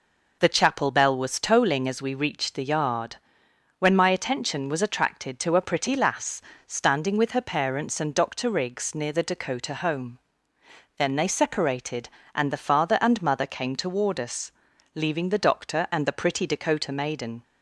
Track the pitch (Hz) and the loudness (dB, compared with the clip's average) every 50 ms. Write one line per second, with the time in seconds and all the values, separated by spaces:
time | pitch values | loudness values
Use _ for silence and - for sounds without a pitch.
0 | _ _ _ _ _ _ _ _ - 170 - - 185 160 - - 147 139 127 143 | _ _ _ _ _ _ _ _ 2 4 6 6 4 4 4 2 -2 2 4 6
1 | 139 139 135 127 131 127 - - - - 220 240 247 196 147 131 131 131 131 - | 6 6 4 2 -2 -4 -4 -6 2 4 4 6 6 4 2 0 0 -2 -4 -4
2 | 135 135 135 135 147 147 - - - - _ 147 135 131 151 156 147 127 117 117 | -6 -6 -2 -2 -2 -4 -2 -4 -8 -6 _ -6 -2 0 0 0 2 0 0 -2
3 | 113 110 - - _ _ _ _ _ _ _ _ _ _ _ _ 185 185 190 190 | -4 -8 -12 -18 _ _ _ _ _ _ _ _ _ _ _ _ 4 4 6 6
4 | 185 185 185 185 - - 269 285 240 - - 143 135 139 147 160 208 208 - - | 6 4 4 0 0 -2 -2 -2 -2 -4 -4 -4 -4 -2 -2 -2 -2 -2 0 -2
5 | 160 - - _ - 135 127 _ - 170 160 185 180 - 180 160 - 240 269 277 | -2 -2 -2 _ -10 -12 -8 _ -2 2 2 2 2 0 -4 -2 -2 -2 0 2
6 | 220 143 - - - - - - - - - - _ _ - - - 156 139 151 | 0 0 0 -2 -10 -10 -12 -12 -16 -20 -20 -20 _ _ -12 0 2 2 2 2
7 | 156 196 196 214 226 226 - 254 240 - - 156 139 131 131 139 151 - - - | 0 -2 2 0 0 2 0 -4 -4 -2 -2 -2 0 0 -2 -4 -6 -6 -6 -4
8 | 156 151 139 - - - - - - 240 208 170 127 123 123 - - - - 156 | -4 0 2 2 0 0 -2 -4 -4 -2 0 0 -2 -2 -6 -8 -10 -8 -6 -4
9 | 151 151 147 165 165 - 180 _ - - 131 120 - - 139 - 180 175 151 135 | -4 -2 -2 -2 -2 -2 -6 _ -4 -6 -6 -6 -4 -8 -8 -2 -2 -2 -2 -2
10 | 127 120 123 _ _ _ _ _ _ _ _ _ _ - - - _ _ _ - | -6 -10 -12 _ _ _ _ _ _ _ _ _ _ -20 -20 -20 _ _ _ -2
11 | 147 135 135 143 165 190 - - - - - - 175 143 127 127 _ - 127 120 | 0 0 2 0 0 -2 2 0 0 0 2 0 0 0 0 -2 _ -8 -8 -8
12 | 123 - - - - - _ - 147 143 143 - - - 147 147 165 170 226 - | -8 -10 -20 -20 -20 -8 _ -2 -2 0 -2 -4 0 2 2 2 4 2 2 2
13 | - 233 240 208 175 151 135 - 139 - - - 131 127 135 - - 180 180 202 | 4 2 2 2 2 0 2 0 -2 -6 -4 -6 -6 -4 -4 -4 -6 -4 -2 0
14 | 208 202 185 - 120 120 - - - - _ _ _ _ _ _ _ _ _ 156 | 0 0 -2 -2 -6 -6 -6 -10 -10 -12 _ _ _ _ _ _ _ _ _ -2
15 | 156 156 147 165 175 185 202 202 - 156 - - - - - 156 180 - - 160 | -2 -2 -2 -2 -2 0 0 2 4 2 2 2 -4 -4 -2 -2 -2 0 -2 0
16 | 143 139 - - - 175 170 - 185 151 151 - - 165 156 156 - - 139 143 | 0 -2 -2 0 -2 -2 0 0 -2 -2 -4 -2 0 -2 0 0 -2 -6 -4 -4
17 | 143 151 156 143 127 113 117 117 _ _ _ _ | -4 -4 -4 -6 -8 -8 -8 -12 _ _ _ _